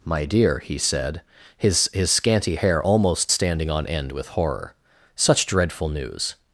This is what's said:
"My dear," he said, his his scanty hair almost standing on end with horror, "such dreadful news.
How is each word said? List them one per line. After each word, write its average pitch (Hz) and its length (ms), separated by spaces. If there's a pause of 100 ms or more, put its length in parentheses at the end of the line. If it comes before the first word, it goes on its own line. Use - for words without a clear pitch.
"My 80 220
dear," 80 320
he 69 220
said, 76 420 (340)
his - 380
his 92 160
scanty 104 460
hair 85 260
almost 95 540
standing 80 420
on 76 160
end 73 240
with 67 160
horror, 76 460 (420)
"such - 300
dreadful 87 420
news. 65 480 (180)